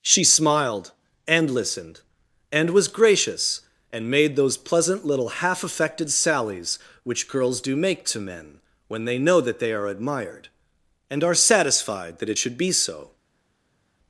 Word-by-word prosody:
She 190 - +6
smiled, 150 - +4 0.3
and 160 -2 +3
listened, 80 -9 -5 0.5
and 155 +3 +1
was 200 +1 +4
gracious, 210 -2 +2 0.3
and 115 0 -8
made 145 +1 +2
those 135 -3 +1
pleasant 170 +2 -1
little 135 -5 -2
half 180 +1 -2
affected 160 -3 -4
sallies 105 - 0 0.2
which 120 -1 -4
girls 125 -2 -2
do 135 0 -4
make 175 +2 -2
to 115 - -1
men 85 -7 -15 0.3
when 110 +1 -9
they 120 +1 -3
know 170 +4 +4
that - - -5
they 110 - -3
are 105 -2 -5
admired, 120 +8 -8 0.6
and 145 +3 -3
are 175 0 +2
satisfied 110 - +3
that 110 - -8
it 110 - -2
should 120 -1 -2
be 180 +2 -1
so. - - 0
140 Hz, 155 wpm, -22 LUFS, 115-170 Hz, 0.6 s, She